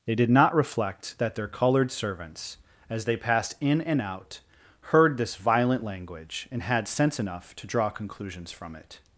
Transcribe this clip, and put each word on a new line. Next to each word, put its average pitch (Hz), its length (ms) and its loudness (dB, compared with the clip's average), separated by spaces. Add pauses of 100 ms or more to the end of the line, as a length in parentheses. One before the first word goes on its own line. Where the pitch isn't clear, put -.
They 113 100 0
did 117 140 4
not 139 260 8
reflect 113 640 -2
that 113 160 -2
their 107 120 -6
colored 127 440 2
servants, 87 640 -8 (320)
as 113 160 -6
they 117 100 0
passed 113 460 0
in 147 200 2
and 160 200 0
out, 95 380 -10 (460)
heard 156 320 6
this 117 180 -2
violent 120 500 2
language 87 680 -10
and 120 120 -6
had 113 240 0
sense 147 320 0
enough 90 380 -6
to - 100 -14
draw 107 220 0
conclusions 98 640 -10
from 82 240 -14
it. - 240 -20 (180)